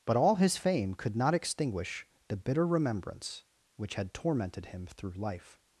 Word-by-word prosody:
But 115 - +4
all 210 - +7
his 190 -2 +5
fame 105 - +1
could 115 +1 -4
not 130 +7 +4
extinguish 140 - -1 0.2
the 105 - -4
bitter 130 - +2
remembrance, 145 - -1 0.3
which 105 -3 -7
had 100 -3 -5
tormented 125 - -2
him 90 0 -11
through 90 +2 -10
life. 100 -1 -8
115 Hz, 165 wpm, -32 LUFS, 95-160 Hz, 0.3 s, all